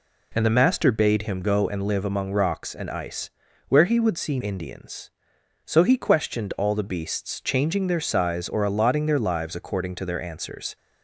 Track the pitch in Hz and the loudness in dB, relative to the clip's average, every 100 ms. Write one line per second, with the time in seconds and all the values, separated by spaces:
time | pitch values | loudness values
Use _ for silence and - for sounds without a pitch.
0 | _ _ _ 113 110 117 143 - 139 110 | _ _ _ 0 2 4 2 4 2 4
1 | 107 104 110 92 95 101 101 98 101 101 | 4 2 0 -2 0 2 2 0 -2 0
2 | 98 98 98 101 92 82 - 76 95 82 | 0 -2 -2 0 0 0 -8 -8 -8 -6
3 | 73 - - _ _ _ _ 135 180 233 | -8 -10 -12 _ _ _ _ 4 4 2
4 | 226 170 - 135 104 98 71 50 - - | 0 -2 -4 -2 -2 -4 -6 -12 -14 -16
5 | - _ _ _ _ _ - 156 180 254 | -16 _ _ _ _ _ 2 4 4 2
6 | - 160 - 120 101 - 104 104 104 90 | 4 2 2 -6 -4 -2 0 0 -2 -4
7 | 80 - - - - 131 151 196 185 175 | -4 -8 -8 -8 -2 0 0 0 0 -2
8 | - 98 87 87 87 110 101 104 113 147 | 0 0 2 -2 -2 0 0 2 2 2
9 | 151 143 104 85 80 87 - 95 90 90 | 2 2 2 0 -2 -8 -4 -4 -2 -4
10 | 87 87 85 80 - - - - _ _ | -4 -4 -6 -10 -10 -10 -12 -14 _ _